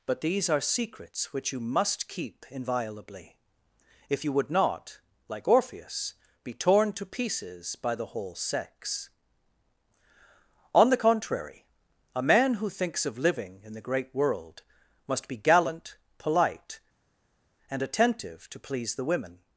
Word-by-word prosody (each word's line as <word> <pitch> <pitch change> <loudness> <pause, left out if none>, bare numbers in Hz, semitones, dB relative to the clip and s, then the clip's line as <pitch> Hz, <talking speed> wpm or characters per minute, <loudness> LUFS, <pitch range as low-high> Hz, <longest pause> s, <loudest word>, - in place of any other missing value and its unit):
But 130 - -2
these 180 +3 +1
are 150 -2 +3
secrets 230 - -2
which 135 - -2
you 130 - -6
must 130 - 0
keep 175 - -9
inviolably, 125 -6 -6 0.7
if 140 +1 -2
you 150 - -1
would 140 0 +1
not, 190 +4 0 0.3
like - - -9
Orpheus, - - +2 0.3
be - - -9
torn 205 +3 +4
to 200 0 -6
pieces 90 - -4
by - - -2
the - - -6
whole - - -8
sex; - - -4 1.6
on 220 +3 +9
the 260 - +6
contrary, 230 - 0 0.5
a - - -1
man 260 0 +6
who 215 -2 -3
thinks 180 -3 -2
of 115 - -5
living 100 - 0
in 110 - -13
the 110 - -12
great 130 0 -2
world, 130 - -1 0.4
must - - -2
be 130 - -6
gallant, 165 +8 +3 0.2
polite, - - 0 0.9
and 135 0 -4
attentive 230 - 0
to - - -12
please 120 -6 -4
the 130 - -5
women. 90 - -2
150 Hz, 140 wpm, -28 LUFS, 125-200 Hz, 1.6 s, on